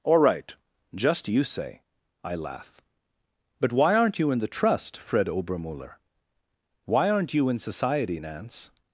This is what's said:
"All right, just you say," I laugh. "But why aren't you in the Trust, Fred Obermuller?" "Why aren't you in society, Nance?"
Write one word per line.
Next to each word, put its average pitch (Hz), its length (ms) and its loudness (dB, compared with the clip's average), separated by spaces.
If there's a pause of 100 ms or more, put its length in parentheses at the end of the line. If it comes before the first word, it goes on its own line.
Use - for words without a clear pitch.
"All 160 140 4
right, 113 380 2 (400)
just 131 320 0
you 120 160 2
say," 69 380 -6 (420)
I 87 120 -4
laugh. 73 460 -10 (760)
"But 127 120 0
why 143 240 4
aren't 226 240 2
you 151 120 2
in 127 80 0
the 107 80 0
Trust, - 500 0
Fred 101 300 2
Obermuller?" 82 680 -6 (880)
"Why 135 240 2
aren't 202 240 0
you 143 160 4
in 120 100 0
society, 120 600 -2
Nance?" 78 520 -10 (240)